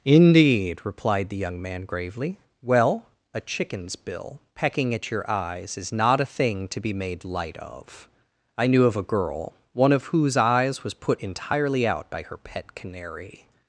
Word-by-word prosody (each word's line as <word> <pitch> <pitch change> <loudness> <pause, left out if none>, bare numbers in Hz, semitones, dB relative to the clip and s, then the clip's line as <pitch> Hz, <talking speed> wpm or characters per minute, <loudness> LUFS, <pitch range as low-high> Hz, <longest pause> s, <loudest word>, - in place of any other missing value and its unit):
"Indeed!" 145 - +7
replied 100 -2 -2
the 100 - -8
young 90 -2 -6
man 90 0 -8
gravely; 100 - -7 0.2
"well, 120 -2 +3 0.3
a - - -6
chicken's 90 0 -6
bill, 140 +1 -12 0.2
pecking 140 -5 -1
at 110 - -7
your 110 -3 -5
eyes, 90 -1 -5
is 95 -1 -8
not 120 +4 +3
a 140 - +1
thing 115 -8 -2
to - - -6
be 110 -2 -4
made 95 -3 -7
light 90 -4 -7
of. - - -17 0.5
I 120 - +2
knew 130 0 +6
of 120 -3 +3
a 100 - -3
girl, - - -4 0.2
one 130 +3 +5
of 135 -2 +2
whose 150 -5 +1
eyes 125 +3 +3
was 105 - -6
put - - -3
entirely 130 +6 -2
out 110 - -3
by - - -7
her - - -14
pet - - -13
canary." 90 -2 -13
110 Hz, 175 wpm, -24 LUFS, 95-135 Hz, 0.5 s, Indeed